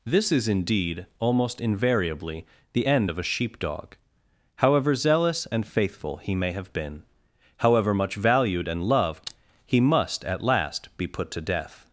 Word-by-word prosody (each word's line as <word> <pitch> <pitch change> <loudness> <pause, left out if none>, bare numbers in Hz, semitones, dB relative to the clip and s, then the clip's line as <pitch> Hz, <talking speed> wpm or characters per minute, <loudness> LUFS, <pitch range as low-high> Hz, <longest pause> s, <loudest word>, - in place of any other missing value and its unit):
This 195 +3 +2
is 130 -8 +2
indeed 90 -3 -1
almost 125 +1 +1
invariably 95 -9 -1 0.3
the 120 +2 0
end 135 -10 +3
of 85 0 -5
a - - -2
sheepdog; 80 - -4 0.6
however 140 +2 +4
zealous 160 +4 +2
and 115 -1 -2
faithful 105 -2 -3
he 100 - -5
may 90 -1 -1
have 95 +1 -9
been, 75 -1 -7 0.5
however 115 -3 +4
much 100 0 -1
valued 110 -4 +2
and 85 +1 -4
loved, 95 - 0 0.3
he 125 - +3
must 145 +6 +2
at - - -4
last - - 0
be - - -3
put - - -7
to - - -6
death. - - -5
110 Hz, 155 wpm, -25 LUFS, 90-130 Hz, 0.6 s, however